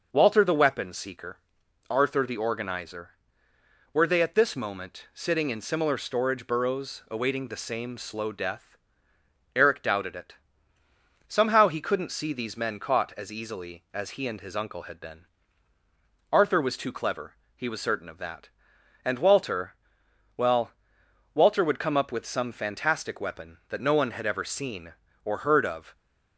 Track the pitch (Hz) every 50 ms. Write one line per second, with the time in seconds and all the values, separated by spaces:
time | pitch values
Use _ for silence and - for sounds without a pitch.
0 | _ _ - 131 170 202 - 220 196 - 151 147 147 135 - - 101 92 87 -
1 | - 101 90 - - 87 95 _ _ _ _ _ _ _ _ _ _ _ 117 131
2 | 139 139 - 143 131 120 123 104 110 117 113 104 104 95 92 90 87 - - 87
3 | 85 - _ _ _ _ _ _ _ _ _ _ _ _ _ _ _ _ _ 151
4 | 165 156 180 170 170 160 _ 214 233 - - 135 113 104 98 95 92 92 _ -
5 | - _ _ - - - 170 160 156 139 113 110 - - 160 160 160 151 139 117
6 | - - - 120 127 131 131 127 104 - 120 120 123 127 131 135 139 - - -
7 | - _ - 113 123 135 131 135 135 117 107 - - - 117 113 120 123 123 117
8 | - - - 107 107 110 104 - 98 92 101 - _ _ _ _ _ _ _ _
9 | _ _ _ _ _ _ _ _ _ _ _ 123 139 143 135 - - 117 101 101
10 | 95 90 85 90 85 - - _ _ _ _ _ _ _ _ _ _ _ _ _
11 | _ _ _ _ _ _ - - 220 220 214 220 214 185 147 165 - - 202 185
12 | 180 - - - 156 156 143 123 117 110 98 117 117 113 107 101 - - 135 117
13 | - - - - 104 101 110 113 113 110 110 92 90 87 87 85 _ _ - 101
14 | 101 - - - 135 123 110 95 98 98 87 104 107 104 - 87 - - 85 82
15 | - 80 80 82 80 _ _ _ _ _ _ _ _ _ _ _ _ _ _ _
16 | _ _ _ _ _ _ - 170 202 202 196 170 139 127 120 - - 135 - -
17 | - 104 92 78 76 - _ _ _ _ _ _ 123 120 110 107 - 120 110 90
18 | 85 85 80 80 92 85 82 78 - _ _ _ _ _ _ _ _ _ _ _
19 | _ 127 127 120 151 190 202 196 - - 101 90 90 87 _ _ _ _ _ _
20 | _ _ _ _ _ _ _ - 120 123 123 120 113 - _ _ _ _ _ _
21 | _ _ _ _ _ _ _ 147 165 208 208 208 180 156 143 - - 160 147 143
22 | 135 - 123 113 - - - 135 123 123 113 - 110 104 101 - - 151 160 -
23 | - - - - 101 92 - - 82 82 82 _ _ _ - 101 113 143 151 151
24 | 139 120 101 110 110 107 101 98 90 - - - 143 131 107 90 82 85 - _
25 | _ _ _ _ _ 107 104 95 - 143 151 143 117 92 82 80 - - - _
26 | _ _ _ _ _ _ _